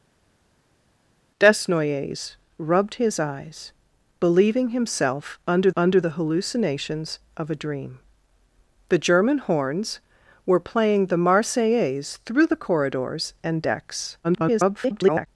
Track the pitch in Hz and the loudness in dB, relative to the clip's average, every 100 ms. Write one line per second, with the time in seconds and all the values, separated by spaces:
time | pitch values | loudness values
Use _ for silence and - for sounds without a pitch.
0 | _ _ _ _ _ _ _ _ _ _ | _ _ _ _ _ _ _ _ _ _
1 | _ _ _ _ 202 214 - 165 151 143 | _ _ _ _ 4 6 0 0 0 -2
2 | - - - - _ - 160 175 208 - | -6 -10 -12 -18 _ -10 0 0 0 -2
3 | 226 - 151 139 160 - - _ _ _ | -2 0 -6 -6 -14 -18 -20 _ _ _
4 | _ _ 175 175 208 233 254 247 226 - | _ _ 2 4 4 2 -2 -2 -4 -2
5 | 135 135 - - - 175 190 175 175 190 | -2 -2 -10 -10 0 2 2 2 2 2
6 | 170 151 156 160 - 247 190 139 - 156 | 0 -2 -2 -2 -2 -2 -2 -2 -6 -8
7 | 160 - _ - 156 156 151 143 131 127 | -8 -14 _ -10 -8 -6 -6 -8 -10 -16
8 | _ _ _ _ _ _ _ _ _ 175 | _ _ _ _ _ _ _ _ _ 0
9 | - 175 220 294 - 156 135 160 220 - | 4 2 4 0 0 -2 0 -4 -6 -12
10 | _ _ _ _ - 180 - 233 214 208 | _ _ _ _ 0 0 2 0 2 2
11 | 185 175 175 190 226 254 226 233 156 139 | 2 2 4 2 2 0 0 2 0 -2
12 | 143 - - 240 320 311 - 165 139 135 | -8 -14 -4 2 2 0 0 0 0 -2
13 | 123 156 - _ 165 160 147 110 - - | -4 -6 -10 _ -4 -2 0 -2 -4 -12
14 | - - 170 180 160 226 190 196 262 208 | -12 -6 -2 0 2 2 2 0 -4 2
15 | 190 160 269 | 2 2 -4